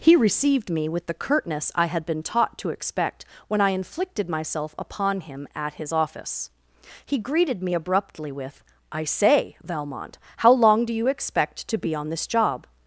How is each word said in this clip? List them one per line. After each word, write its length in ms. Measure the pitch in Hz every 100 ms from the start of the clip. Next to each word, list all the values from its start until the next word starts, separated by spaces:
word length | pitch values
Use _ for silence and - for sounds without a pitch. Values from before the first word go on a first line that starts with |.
He 140 | -
received 560 | 339 220 - 285 269 -
me 180 | 160 156
with 160 | 170
the 80 | -
curtness 580 | 165 - 294 - 151 -
I 100 | -
had 220 | 170 165 156
been 160 | 160
taught 340 | 156 233 226 -
to 140 | 175
expect 520 | - - - 165 _ - - _
when 140 | 208
I 80 | 196
inflicted 580 | 190 185 - 370 - 175
myself 460 | 156 160 160 151 -
upon 420 | - - 196 196
him 260 | 160 139 143
at 200 | 156 151
his 180 | - 147
office. 560 | 160 156 - - - - _ _ _ - -
He 140 | - 269
greeted 420 | 208 311 330 202
me 140 | 180
abruptly 580 | 175 160 185 - - 151
with, 300 | 139 131 - _ _ _
'I 100 | 156
say, 520 | 156 - 208 269 - -
Valmont, 560 | - 160 147 123 78 - - -
how 140 | 233
long 340 | 254 226 220 233
do 80 |
you 140 | 220 233
expect 600 | 277 - 175 151 - -
to 100 | 208
be 160 | 170 151
on 140 | 151
this 180 | 160 -
job?' 400 | 233 196 131 - _